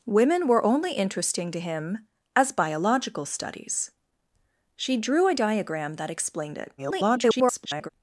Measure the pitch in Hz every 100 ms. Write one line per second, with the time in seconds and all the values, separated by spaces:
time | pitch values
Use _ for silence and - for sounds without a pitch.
0 | - 208 254 359 302 233 208 262 359 -
1 | 196 190 175 - 175 170 170 160 160 214
2 | - _ _ 240 262 - 160 156 196 262
3 | - - 143 - - - - - - _
4 | _ _ _ _ _ _ _ _ - 254
5 | 220 302 381 285 214 214 175 156 147 156
6 | 156 165 - 170 151 147 - - 139 381
7 | 202 247 240 254 247 - - 147 - _